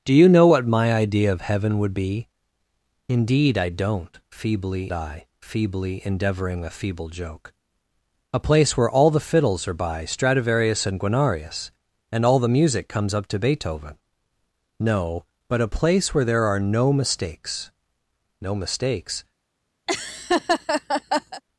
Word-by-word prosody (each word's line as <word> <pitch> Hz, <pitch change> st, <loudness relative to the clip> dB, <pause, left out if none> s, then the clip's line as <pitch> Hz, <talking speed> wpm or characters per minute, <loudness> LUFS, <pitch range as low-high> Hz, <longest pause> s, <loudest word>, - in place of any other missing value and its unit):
"Do 135 Hz, -, +1 dB
you 170 Hz, +5 st, +11 dB
know 170 Hz, -2 st, +9 dB
what 150 Hz, -7 st, +6 dB
my 115 Hz, 0 st, +2 dB
idea 105 Hz, -2 st, +2 dB
of 95 Hz, -3 st, -3 dB
heaven 105 Hz, 0 st, -1 dB
would 105 Hz, -1 st, -1 dB
be?" 100 Hz, +4 st, -5 dB, 0.8 s
"Indeed, 130 Hz, +1 st, +2 dB
I 90 Hz, -1 st, 0 dB
don't," 95 Hz, 0 st, -5 dB
feebly 95 Hz, -3 st, -5 dB
I, 80 Hz, -2 st, -8 dB, 0.2 s
feebly 95 Hz, -3 st, -5 dB
endeavoring 95 Hz, -2 st, -3 dB
a 80 Hz, -, -9 dB
feeble 85 Hz, -5 st, -8 dB
joke. 85 Hz, -2 st, -12 dB, 0.8 s
"A -, -, -1 dB
place 150 Hz, -2 st, +4 dB
where 120 Hz, -3 st, +2 dB
all 140 Hz, +6 st, +6 dB
the 155 Hz, -1 st, +1 dB
fiddles 140 Hz, -, +1 dB
are 95 Hz, -, -4 dB
by 80 Hz, -2 st, -6 dB
Stradivarius 115 Hz, -3 st, +1 dB
and 95 Hz, -2 st, -3 dB
Guanarius, 100 Hz, -, -2 dB, 0.4 s
and 115 Hz, +1 st, -1 dB
all 125 Hz, +3 st, +6 dB
the 120 Hz, -2 st, 0 dB
music 135 Hz, +1 st, +2 dB
comes 105 Hz, -2 st, -3 dB
up 105 Hz, -1 st, -3 dB
to 105 Hz, -, -4 dB
Beethoven." 80 Hz, -, -3 dB, 0.8 s
"No; 95 Hz, -6 st, -2 dB, 0.2 s
but 120 Hz, -1 st, 0 dB
a 115 Hz, -, +1 dB
place 175 Hz, -, +1 dB
where 145 Hz, -4 st, +3 dB
there 115 Hz, -1 st, +1 dB
are 100 Hz, -1 st, +1 dB
no 115 Hz, +8 st, +2 dB
mistakes." 140 Hz, -3 st, -3 dB, 0.7 s
"No 100 Hz, +2 st, -5 dB
mistakes?" 125 Hz, +7 st, -4 dB
105 Hz, 140 wpm, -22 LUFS, 95-125 Hz, 0.8 s, you